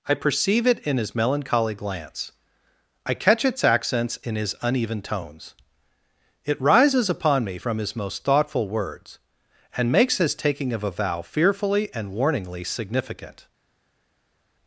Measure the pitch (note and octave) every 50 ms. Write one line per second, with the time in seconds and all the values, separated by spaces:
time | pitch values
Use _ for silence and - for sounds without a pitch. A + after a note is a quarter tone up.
0 | _ - C#3+ C#3+ - D3 C#3 - - F#3+ G#3 A#3 A3+ B3+ A#3+ - - D3+ C3+ B2+
1 | A2 G2+ - A#2 A2+ B2 C#3 D3 C#3 - B2 A#2 A2+ A2 G#2+ G#2 G2+ G2+ F#2+ F2
2 | D#2 D2+ _ - - - _ _ _ _ _ _ _ _ _ _ _ _ _ _
3 | _ - B2+ - - F#3+ A#3 A#3 - C4+ C4 - - B2+ A#2 A#2 - - C3+ A#2+
4 | A#2+ A#2 - - - A#2+ A2 G#2+ G#2+ G2+ - _ - A#2+ C3 B2+ A2+ G#2 A2+ G#2+
5 | F#2 - A2 G2 E2+ D#2 D2+ D#2+ - - - _ _ _ _ _ _ _ _ _
6 | _ _ _ _ _ _ _ _ _ - C#3+ - B2+ C#3 E3+ A3+ C#4 D4 B3 C4
7 | G#3+ F#3 E3+ - - D#3 C#3+ C3+ A#2 G2 F#2 F2+ - A#2+ A2 A2 G#2+ - - A2
8 | G2+ G2 - - _ C#3 C#3 D3 D3 - - C3 A2 F#2+ G#2 A2 G2 D#2+ D2 -
9 | _ - - _ _ _ _ _ _ _ _ _ _ _ - - A#2+ A#2+ C3 F#3
10 | B3+ B3+ - - F3 D3 - - - D3 C#3+ - C#3+ B2+ A#2+ G#2 G2+ G2+ F2+ -
11 | G#2 F#2 F2 F2 - - - D3 D#3+ F#3+ G3 G3 G#3 G3 G3+ G3+ G#3+ G#3 - A#2
12 | G2+ G2 F#2+ G#2+ C3 D#3 D3+ A2+ F#2 F2+ F2+ F2+ F2 - - - A2 F#2 A2 C3
13 | - - A2+ - F#2+ E2+ - - - _ _ _ _ _ _ _ _ _ _ _
14 | _ _ _ _ _ _ _ _ _ _ _ _ _